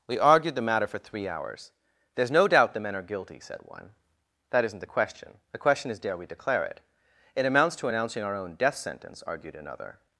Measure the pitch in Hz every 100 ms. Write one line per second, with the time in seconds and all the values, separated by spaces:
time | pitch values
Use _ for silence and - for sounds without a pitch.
0 | - 120 135 160 156 131 113 113 104 104
1 | - 107 95 82 57 - - _ _ _
2 | _ - 120 156 196 165 117 110 107 98
3 | 92 101 92 73 - - - 50 95 _
4 | _ _ _ _ _ 127 113 98 - -
5 | 107 - - - _ - 147 139 131 107
6 | 104 87 87 - - 117 55 - _ _
7 | _ _ _ - 131 139 165 - 131 113
8 | 113 120 104 101 92 82 131 - - 65
9 | 87 90 - 80 80 76 73 60 50 -
10 | _